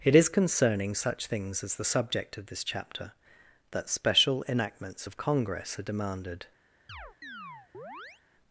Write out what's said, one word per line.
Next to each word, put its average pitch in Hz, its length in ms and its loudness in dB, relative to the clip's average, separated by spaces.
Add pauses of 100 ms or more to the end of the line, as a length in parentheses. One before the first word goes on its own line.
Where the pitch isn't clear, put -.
It 135 120 6
is 160 140 12
concerning 107 640 2
such - 320 -4
things 98 360 -4
as 104 120 -6
the 104 100 -6
subject - 520 -2
of 104 100 -12
this - 160 -10
chapter - 500 -8 (560)
that - 180 -4
special - 600 4
enactments 104 600 -4
of 101 120 -14
Congress 107 600 -2
are 98 100 -8
demanded. 95 600 -6 (2000)